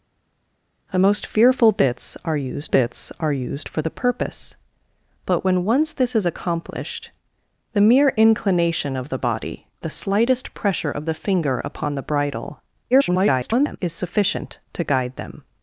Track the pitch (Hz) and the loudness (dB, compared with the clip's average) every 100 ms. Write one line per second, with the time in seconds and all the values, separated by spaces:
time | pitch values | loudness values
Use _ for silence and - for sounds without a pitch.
0 | _ _ _ _ _ _ _ _ _ 180 | _ _ _ _ _ _ _ _ _ 2
1 | 190 208 - - 240 254 226 202 135 123 | 4 2 -2 4 4 6 4 4 0 0
2 | - - - 151 131 143 147 - 120 - | -6 -6 -4 -2 -2 -6 0 2 2 -2
3 | - - 156 139 127 139 - - 151 - | -10 -4 -2 -2 -2 -6 -6 -4 -4 -2
4 | 247 240 - - - - _ _ _ _ | -2 0 -4 -4 -12 -12 _ _ _ _
5 | _ _ - 180 190 180 180 262 311 - | _ _ -2 0 2 0 2 0 0 0
6 | 254 226 185 - - 170 - - 151 - | 0 2 0 -2 -4 -4 -4 -8 -8 -10
7 | - _ _ _ _ _ _ 208 208 254 | -14 _ _ _ _ _ _ 2 6 6
8 | 285 - 220 220 196 180 170 165 143 131 | 4 4 4 4 2 2 0 -2 -4 -4
9 | 131 131 123 110 82 - _ _ 160 - | -4 -2 -2 -2 -6 -8 _ _ -8 -6
10 | - 202 233 254 - - 202 175 156 - | -2 0 2 0 -2 -4 -2 -2 -4 -4
11 | 156 160 - 185 151 127 151 - 147 143 | -4 -4 0 0 0 -2 -4 -6 -4 -4
12 | 135 147 143 113 120 - _ _ _ 262 | -2 -2 -2 -4 -8 -12 _ _ _ 2
13 | 269 180 196 131 - 247 294 156 175 - | 4 2 2 0 0 0 0 -2 -4 -2
14 | - - 196 - - - _ - 160 131 | -2 0 0 -2 -8 -12 _ -6 -2 -2
15 | 123 - 82 143 _ _ | -2 -6 -12 -12 _ _